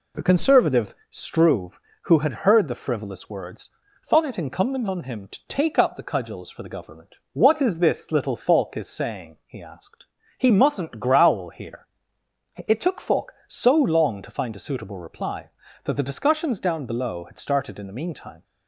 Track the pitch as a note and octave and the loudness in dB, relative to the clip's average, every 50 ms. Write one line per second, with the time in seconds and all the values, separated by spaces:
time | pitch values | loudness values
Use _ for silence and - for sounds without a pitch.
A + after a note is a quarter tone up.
0 | _ _ _ - - - F3+ F3 - - C#4 C4 G3+ D3+ C3 B2 G#2+ - - _ | _ _ _ -2 2 2 4 4 6 6 6 6 6 6 2 2 0 0 -10 _
1 | _ _ - - - - - D#3+ E3 E3 C#3 G2+ F2+ F2+ - - _ _ _ _ | _ _ -10 -8 -6 -2 2 4 4 4 4 2 -2 -8 -14 -20 _ _ _ _
2 | _ - E3+ D3 C#3+ D3 A2+ - - G3 A3 A3+ F#3 C3+ A#2+ - - - A#2+ G#2 | _ 4 4 4 4 -2 -6 0 4 4 4 4 4 0 -6 -6 -4 -4 -4 -4
3 | G#2+ G2 G2 - - _ G#2 G2 F2+ F2+ F#2 - - - _ _ _ _ _ _ | -4 -8 -8 -8 -8 _ -8 -8 -8 -10 -10 -12 -14 -14 _ _ _ _ _ _
4 | _ - A3+ D#4+ D#4+ C#4+ - - D#3 C3 - - G3 C4 C4+ C4 A#3 G3 F#3+ F3+ | _ 2 2 2 2 2 -6 -4 -6 -4 -2 -2 -2 -2 0 -2 -4 -4 -4 -4
5 | C3 C3 A#2+ G#2 G2 - - - _ _ - - D#4 D#4+ - - G3+ - - - | -6 -6 -8 -8 -8 -12 -14 -16 _ _ -4 -2 -2 0 2 2 2 2 -2 -10
6 | - - - C#3 A#2 A2 G#2 F2+ F2+ - - - G2 G2 G#2 F2+ E2+ - D#2 D#2+ | -10 -4 -4 -4 -4 -4 -10 -10 -10 -12 -12 -12 -12 -10 -10 -10 -12 -12 -18 -20
7 | E2+ _ _ _ _ _ _ C3+ E3+ F#3+ G#3 - C#4 A#3 E3+ D#3+ F3 D#3 A#2+ - | -20 _ _ _ _ _ _ 4 4 4 6 4 0 0 2 2 2 2 2 0
8 | - - D#3 C#3+ - C#3 B2 - - - E3 C#3+ A2+ - - A2+ G2+ - - - | -4 -2 -2 0 0 0 -4 -2 2 2 2 2 2 -2 -6 -6 -2 -2 -2 -2
9 | D3 A#2+ G#2+ F#2+ F2 D#2+ D#2+ _ _ _ - G2+ F2 D#2+ E2 - - - _ _ | -2 -4 -6 -10 -14 -16 -20 _ _ _ -16 -14 -14 -14 -16 -16 -18 -18 _ _
10 | - _ _ _ _ _ _ _ - B3+ G#3+ F#3+ B3 D4 - G#3+ E3 D#3+ - A2+ | -20 _ _ _ _ _ _ _ 2 4 6 6 4 4 2 -2 -6 -6 -8 -6
11 | G#2+ B2+ B2+ C#3 E3+ E3 A#2+ G2 F2+ E2+ - - G#2 E2 - - _ _ _ _ | 0 2 4 6 6 4 4 0 -6 -12 -12 -12 -12 -12 -12 -18 _ _ _ _
12 | _ _ _ _ _ _ _ _ _ _ _ - - - A3 - - F#4 F4+ - | _ _ _ _ _ _ _ _ _ _ _ -12 0 0 0 2 2 0 0 -2
13 | - - G3 C3+ - - _ _ _ _ - - - A#3+ D4 D#4+ C#4 F3 D#3+ E3 | -2 0 0 0 0 -6 _ _ _ _ -6 2 2 4 4 4 4 4 4 2
14 | D#3+ B2+ G#2 G2 F#2 - - - C3 A#2+ G#2 G2 - - C#3 - G#2+ F#2+ G2+ F#2 | 2 2 0 -6 -10 -8 -4 -4 -4 -4 -4 -6 -4 -4 -4 -4 -6 -8 -10 -10
15 | F2 D#2+ - - G3+ D#3+ G#2 E2 D#2+ _ _ _ _ - - _ _ - C3 A2 | -10 -12 -10 -8 -8 -6 -6 -8 -12 _ _ _ _ -20 -20 _ _ -4 -2 -2
16 | C3 C3 C#3+ - - C#4+ D#4 - - D4+ A#3 - - F3 E3 D#3+ C#3 A2 A#2 A#2+ | -2 -2 -4 0 0 0 0 2 0 -4 -4 -2 -2 -2 -2 -2 -4 -4 -4 -4
17 | B2+ A#2 F#2 F2 F2 - - - - - C#3 C#3 - - F#2+ - G2+ F#2+ G2 B2 | -2 -4 -4 -6 -8 -10 -10 -10 -4 -2 -2 -2 -2 -4 -12 -10 -12 -10 -8 -8
18 | D#3+ F3+ - - - - D#2+ E2 _ _ _ _ _ | -6 -6 -8 -8 -12 -14 -18 -18 _ _ _ _ _